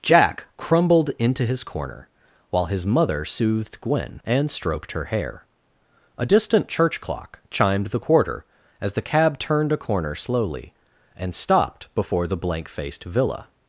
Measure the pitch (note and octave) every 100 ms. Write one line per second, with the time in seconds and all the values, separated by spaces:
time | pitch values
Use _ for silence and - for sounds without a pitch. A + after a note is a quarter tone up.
0 | - E3 F#2 - - - - E3 F3 E3+
1 | D3 - A#2 B2+ A#2 B2+ - E2+ C2+ A1+
2 | - _ _ _ _ F2+ E2+ F#2+ F2+ C3
3 | C3 D2 D2+ - A2 A2 A2 - A2+ A#2+
4 | C#2 F2 - B2+ D3 - E2+ D2+ - E2
5 | - A2 C#2 G#1+ _ _ _ _ _ _
6 | _ - A#2+ G#3 - G#3+ - - E3 -
7 | - - - - _ - G2+ G2 G2 A#2+
8 | - D#3 F#2 A#1 _ _ _ _ G2+ A2+
9 | - D3+ D#3+ C#3+ - D3+ D3+ D3 - G2
10 | D#2 - - B2 G2+ C2+ - _ _ _
11 | _ - F#2 - - F#3+ D2 - - -
12 | - F2+ F2 F2 F2+ E2 D#2 - D2 -
13 | - G2 B2+ A1+ - _